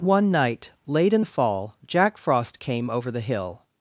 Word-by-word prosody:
One 195 Hz, +2 st, +4 dB
night, 130 Hz, -9 st, 0 dB, 0.2 s
late 160 Hz, +9 st, +3 dB
in 220 Hz, -, +5 dB
the 220 Hz, -, +2 dB
fall, 100 Hz, -, -2 dB
Jack 195 Hz, +4 st, +3 dB
Frost 120 Hz, -2 st, 0 dB
came 120 Hz, -2 st, -4 dB
over 120 Hz, +1 st, -3 dB
the 120 Hz, -, -5 dB
hill. 105 Hz, -7 st, -5 dB
125 Hz, 190 wpm, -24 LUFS, 115-190 Hz, 0.2 s, in